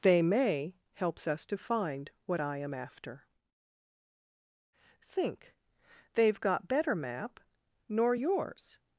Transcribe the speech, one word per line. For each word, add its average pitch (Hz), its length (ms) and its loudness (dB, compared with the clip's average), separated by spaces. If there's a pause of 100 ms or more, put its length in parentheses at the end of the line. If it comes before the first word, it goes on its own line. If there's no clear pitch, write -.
"They 180 200 8
may 180 540 2 (180)
helps - 340 -4
us 151 200 -4
to 202 100 -4
find 160 540 -4 (140)
what 175 160 -2
I 143 180 -4
am 143 160 -6
after." 127 520 -12 (1800)
"Think - 520 -4 (600)
they've 220 240 4
got - 300 -2
better 285 260 0
map 139 460 -6 (480)
nor 233 260 2
yours?" - 680 -2 (200)